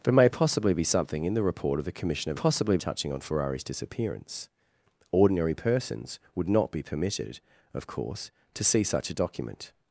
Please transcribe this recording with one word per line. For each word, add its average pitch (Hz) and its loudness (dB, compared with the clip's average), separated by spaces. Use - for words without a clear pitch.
There 123 4
may 127 10
possibly 107 2
be 82 0
something 80 0
in 95 0
the 113 0
report 76 -2
of 73 -4
the 87 -4
commission 80 -4
of 73 -4
possibly 104 0
touching 78 -4
on 67 -6
Ferrari's 69 -4
disappearance. - -8
Ordinary 90 6
persons 117 -4
would 87 -2
not 101 2
be 78 -4
permitted, 73 -4
of - -8
course, - -8
to - -6
see 104 4
such - -2
a 80 -8
document. 67 -6